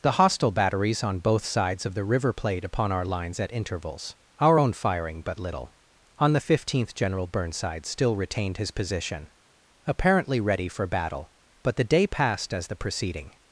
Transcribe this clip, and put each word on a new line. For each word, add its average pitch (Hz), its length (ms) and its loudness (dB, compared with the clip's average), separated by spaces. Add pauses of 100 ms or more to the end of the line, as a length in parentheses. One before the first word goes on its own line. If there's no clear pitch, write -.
The 139 120 2
hostile 185 360 4
batteries 101 540 2
on 95 160 -2
both 110 260 2
sides 95 400 -2
of 95 80 -4
the 101 100 -4
river 120 300 0
played 101 320 -4
upon 101 260 -2
our 92 140 0
lines 87 340 -4
at 101 140 -4
intervals, 87 640 -6 (240)
our 160 200 6
own 135 160 4
firing 82 500 -2
but 92 180 -6
little. 80 320 -8 (480)
On 151 140 6
the 143 60 4
Fifteenth - 540 0
General 95 320 0
Burnside 82 580 -4
still 117 300 0
retained 98 440 -2
his 107 120 -2
position, 85 560 -4 (600)
apparently 156 540 2
ready 95 280 0
for 98 180 -2
battle, 85 440 -4 (320)
but 123 140 0
the 135 80 0
day 180 220 6
passed 117 480 0
as 87 140 -4
the - 100 -8
preceding. 85 560 -6 (200)